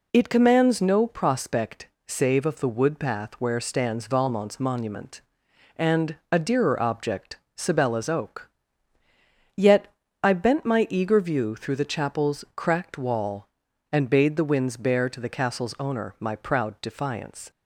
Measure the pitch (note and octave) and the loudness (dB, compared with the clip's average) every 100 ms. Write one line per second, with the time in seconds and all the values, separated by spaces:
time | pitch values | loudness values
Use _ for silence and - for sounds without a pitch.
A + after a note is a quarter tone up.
0 | _ A#3 - A#3+ A#3+ B3 B3+ A3+ F#3 G3+ | _ 2 4 4 6 6 6 4 2 2
1 | A#3 - D#3+ C3 - B2 A2 - - _ | 0 0 0 0 -2 -4 -4 -8 -20 _
2 | - - C3 C3+ D3+ D3 C3 A2+ C#3 D3+ | -14 -2 2 2 0 -2 -4 2 0 0
3 | C#3+ G#2 G#2+ - B2 A#2 - D3 B2 A2+ | -4 -4 -8 -4 -2 -2 -2 -2 -2 -4
4 | G#2+ C3 C3 A2+ G#2+ - C3 B2 A2+ G#2 | -2 0 0 -2 -6 -4 -4 -2 -6 -8
5 | - - _ _ _ _ _ - D#3+ D#3+ | -14 -20 _ _ _ _ _ -4 0 2
6 | D#3+ D#3+ _ F3 D#3+ B3+ F3+ B2 A#2 A2+ | 0 -6 _ -2 0 2 2 0 -2 -2
7 | - F#2+ _ - _ - - D#3 C3 A#2 | -4 -6 _ -20 _ -8 -2 2 2 0
8 | A2+ D#3+ G#2+ - - _ _ _ _ _ | -2 -4 -6 -14 -20 _ _ _ _ _
9 | _ _ _ _ _ - G3+ G3+ - _ | _ _ _ _ _ 2 6 6 2 _
10 | _ _ G3 F3+ A3+ D4 A3+ A3+ A3 F#3 | _ _ 0 2 2 2 0 0 0 -2
11 | F#3 G#3+ E3+ D3 A2 A2 - C3+ C#3+ - | 2 2 2 -2 -2 -4 -4 -4 -2 -2
12 | C#3+ - D3 C#3+ - - - E3 - - | -4 0 -2 -2 -10 -6 -2 -2 -4 -6
13 | B2 A#2 G2+ G2+ - _ _ _ _ D3+ | -2 -2 -2 -8 -14 _ _ _ _ 0
14 | B2+ C#3 D3 D3+ D3 C#3+ C3 A#2+ B2+ B2+ | 4 4 4 2 0 0 0 -2 0 0
15 | B2 B2+ A#2+ - B2+ - A#2+ - C#3 B2+ | -2 -4 -10 -4 -4 -2 -8 -6 -6 -4
16 | G2+ - A2+ G#2+ - C3+ G#2+ G#2 A2+ - | -8 -6 -8 -8 -2 -2 -2 -8 -12 -6
17 | C#3 A2 - - - _ | -6 -6 -10 -18 -20 _